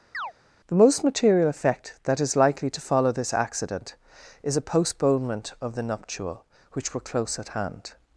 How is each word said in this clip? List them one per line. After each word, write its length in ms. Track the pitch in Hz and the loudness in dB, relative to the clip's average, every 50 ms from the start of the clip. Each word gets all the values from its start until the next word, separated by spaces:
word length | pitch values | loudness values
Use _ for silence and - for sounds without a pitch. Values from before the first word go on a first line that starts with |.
| _ _ - - 370 - - _ _ _ _ _ _ | _ _ -12 -10 -10 -10 -12 _ _ _ _ _ _
The 80 | _ 175 | _ 4
most 280 | 180 214 262 277 - - | 6 6 6 6 4 0
material 460 | 277 269 - - - 190 180 170 151 | -2 0 4 4 4 6 6 4 2
effect 460 | 143 - - 139 123 - - - - _ _ | 0 2 0 0 0 0 -8 -20 -20 _ _
that 160 | - 135 135 | -2 0 0
is 140 | 147 135 - | 0 0 4
likely 340 | 139 135 143 143 - 139 135 | 4 4 4 4 0 -6 -6
to 120 | - - | -6 -8
follow 300 | - - 139 131 131 127 | -4 0 2 2 2 2
this 220 | 120 131 120 - - | 0 -2 -4 -2 -2
accident 640 | 113 117 - - - 113 - 104 92 - - - _ _ _ - - - - - _ - | -2 -2 -2 -4 -8 -6 -6 -6 -8 -8 -12 -20 _ _ _ -20 -20 -20 -20 -20 _ -6
is 120 | 147 139 | -2 -2
a 60 | 151 | -2
postponement 920 | - - - 165 170 - - _ 147 139 135 131 131 123 113 107 - - - _ | -4 0 0 0 0 0 -2 _ 2 2 2 2 0 -4 -6 -6 -8 -12 -12 _
of 140 | 127 120 113 | -10 -8 -6
the 80 | 120 117 | -6 -4
nuptial, 640 | 117 110 107 - - - - 101 87 82 - _ _ _ _ _ _ - | -4 -6 -6 -8 -14 -10 -8 -8 -8 -8 -10 _ _ _ _ _ _ -10
which 200 | 139 - - - | -8 -8 -6 -8
were 80 | 123 | -8
close 360 | - - - 123 113 - - | -10 -4 -4 -4 -4 -4 -6
at 120 | - 110 - | -10 -10 -10
hand. 440 | - 110 101 87 - - _ - - _ _ _ _ | -6 -6 -6 -6 -8 -12 _ -20 -20 _ _ _ _